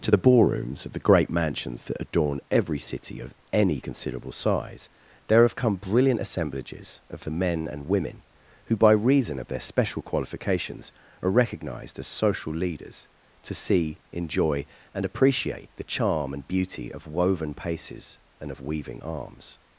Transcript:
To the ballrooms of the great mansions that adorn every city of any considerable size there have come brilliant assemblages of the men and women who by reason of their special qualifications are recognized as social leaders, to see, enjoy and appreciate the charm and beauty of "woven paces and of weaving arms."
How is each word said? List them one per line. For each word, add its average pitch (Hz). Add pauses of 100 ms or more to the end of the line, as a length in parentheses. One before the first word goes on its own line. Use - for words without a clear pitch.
To -
the 107
ballrooms 69
of -
the -
great 92
mansions 80
that -
adorn 73 (140)
every 85
city -
of 64 (180)
any 92
considerable 64
size 57 (380)
there 113
have 120
come 107
brilliant 117
assemblages 78 (100)
of -
the 80
men 85
and 71
women 73 (440)
who 113
by 107
reason 107
of 58
their 65
special -
qualifications - (300)
are 95
recognized 69
as 67
social -
leaders, 87 (340)
to -
see, 82 (100)
enjoy 82 (280)
and 92
appreciate 90
the -
charm 80
and 69
beauty 90
of -
"woven 80
paces - (200)
and 73
of 67
weaving 67
arms." 67 (200)